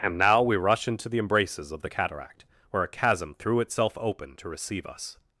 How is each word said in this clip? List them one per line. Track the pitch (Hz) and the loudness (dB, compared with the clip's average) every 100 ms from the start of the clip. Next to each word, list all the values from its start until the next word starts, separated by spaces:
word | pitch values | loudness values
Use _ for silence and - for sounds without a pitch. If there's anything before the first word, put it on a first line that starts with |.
And | 98 85 | -2 2
now | 98 113 | 6 6
we | 123 | 4
rush | 101 95 113 - | 2 4 2 0
into | 113 117 | -6 -4
the | 113 | -2
embraces | 101 107 98 - 73 | 2 2 2 -4 -10
of | 78 | -8
the | - | -6
cataract, | - 85 73 67 - - _ _ | -4 -4 -4 -14 -18 -20 _ _
where | 98 | -2
a | 90 | -2
chasm | - 120 98 78 71 | 0 2 2 -2 -6
threw | 107 117 | 0 0
itself | 113 - 110 - | 0 0 -2 0
open | 113 98 69 67 | -4 -4 -10 -12
to | 87 | -12
receive | 78 - 98 71 | -10 -6 -8 -8
us. | - - - _ _ | -14 -16 -16 _ _